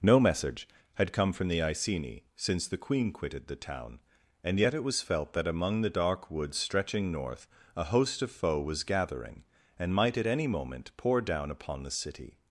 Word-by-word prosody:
No 120 +6 +10
message 125 - +3 0.3
had - - +1
come 95 -1 +4
from 90 +1 -2
the 85 -1 +2
Iceni 80 -1 -1
since 90 -2 0
the - - -4
queen 130 -6 0
quitted - - -8
the - - -7
town, 65 -3 -10 0.4
and 90 +3 +1
yet 125 - +6
it 155 - -2
was 135 -1 +2
felt - - -2
that - - 0
among 90 +6 +1
the 105 - +2
dark 90 0 0
woods 75 -2 -3
stretching 100 -1 +1
north 65 -6 -6 0.3
a - - -2
host 125 +3 +3
of - - -1
foe 75 - +1
was 75 +2 -2
gathering, - - -2 0.3
and 90 +1 -1
might 115 +5 +4
at 115 - +1
any 130 +7 +2
moment 65 - -4
pour 125 0 +3
down 75 -9 -2
upon 70 -1 -8
the 70 - -10
city. - - -5
90 Hz, 195 wpm, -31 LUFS, 75-110 Hz, 0.4 s, No